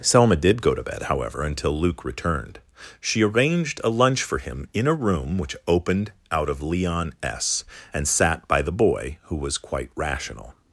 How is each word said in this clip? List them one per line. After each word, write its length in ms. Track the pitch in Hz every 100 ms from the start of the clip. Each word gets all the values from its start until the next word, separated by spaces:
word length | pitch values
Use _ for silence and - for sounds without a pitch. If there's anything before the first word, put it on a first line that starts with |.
Selma 340 | - 123 120
did 260 | 82 90 -
go 120 | 73
to 100 | 62
bed, 200 | - -
however, 400 | - 69 57 60
until 360 | 76 71 73 76
Luke 240 | 87 80
returned. 560 | 65 - 87 73 - - _ _ - -
She 240 | - 113
arranged 560 | 107 110 143 175 151 -
a 60 | 113
lunch 340 | 113 127 131
for 160 | - 69
him 280 | - 65 -
in 140 | 101 139
a 60 |
room 440 | 160 110 82 65 92
which 180 | 73 - -
opened 440 | 87 - 92 107 _ _
out 180 | 80 73
of 140 | 69
Leon 500 | 76 87 90 85 82 -
s, 420 | 65 57 - - - - -
and 140 | 71 73
sat 400 | - 85 80 -
by 140 | 73
the 100 | 73
boy, 460 | 92 107 55 62 76
who 120 | -
was 220 | 80 71 -
quite 340 | - 69 62
rational. 600 | - 76 65 - 53 50 - _